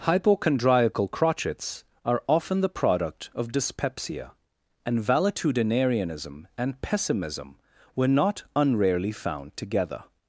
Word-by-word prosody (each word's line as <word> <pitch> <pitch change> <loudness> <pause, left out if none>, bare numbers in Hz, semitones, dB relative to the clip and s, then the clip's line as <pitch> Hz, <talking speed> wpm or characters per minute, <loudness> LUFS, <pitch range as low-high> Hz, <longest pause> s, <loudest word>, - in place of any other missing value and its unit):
'Hypochondriacal 135 - +4
crotchets' 160 0 -1 0.2
are 120 0 0
often 165 +6 +2
the 190 - +2
product 90 - -1
of 120 -1 -4
dyspepsia, 140 0 -3 0.5
and 120 0 0
valetudinarianism 115 - 0
and 130 +2 -3
pessimism 75 - -3 0.4
were 130 0 +3
not 145 +9 +3
unrarely 105 -9 +2
found 75 -9 -7
together. - - -3
125 Hz, 100 wpm, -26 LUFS, 100-155 Hz, 0.5 s, Hypochondriacal